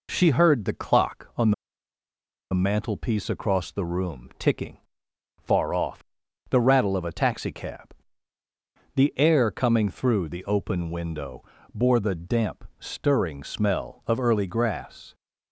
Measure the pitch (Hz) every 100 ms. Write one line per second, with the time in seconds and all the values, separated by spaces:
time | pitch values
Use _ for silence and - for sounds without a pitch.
0 | - - 180 131 170 135 101 - - 120
1 | 76 - - - 113 101 _ _ _ _
2 | _ _ _ _ _ 92 95 104 110 101
3 | - 107 - 101 110 95 - - 87 87
4 | 92 67 60 - 151 - 131 - _ _
5 | _ _ _ _ - 101 78 90 76 -
6 | _ _ _ _ - 127 117 135 101 95
7 | 85 - 131 - 104 - 87 - - -
8 | _ _ _ _ _ _ _ _ _ -
9 | 139 - 156 156 113 - 120 117 104 -
10 | 127 107 82 87 98 104 - 92 85 85
11 | 85 78 69 62 - - - 104 123 123
12 | 101 87 87 117 107 - - _ - -
13 | 147 135 87 71 - - 104 85 62 -
14 | - 113 120 107 95 113 117 78 64 -
15 | - _ _ _ _